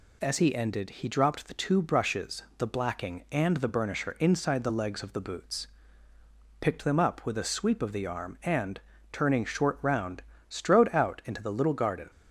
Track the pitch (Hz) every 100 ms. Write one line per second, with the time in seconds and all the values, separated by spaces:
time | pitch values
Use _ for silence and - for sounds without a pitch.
0 | - - 139 - 165 123 113 104 95 -
1 | 120 135 139 - - - - 190 160 143
2 | - 101 - - - - 113 127 123 -
3 | 95 87 - 143 165 160 123 113 110 92
4 | - - 160 175 - 135 120 113 107 101
5 | 101 104 98 87 - - - - - -
6 | - - - - - - 160 147 151 147
7 | 160 - - 110 - - 214 233 113 101
8 | 95 87 90 90 180 151 98 95 - -
9 | - - 147 131 107 - 143 - 139 131
10 | 92 90 - - - - - 202 233 160
11 | 185 - - 101 104 104 151 139 113 92
12 | 82 - -